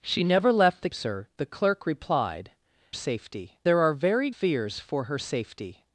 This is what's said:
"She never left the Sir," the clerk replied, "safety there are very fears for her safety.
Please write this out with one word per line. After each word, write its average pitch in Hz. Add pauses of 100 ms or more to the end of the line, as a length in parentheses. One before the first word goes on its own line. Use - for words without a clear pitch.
"She -
never 185
left 196
the 175
Sir," 101 (100)
the 147
clerk -
replied, 113 (420)
"safety -
there 170
are 160
very 202
fears 139
for 139
her 139
safety. - (100)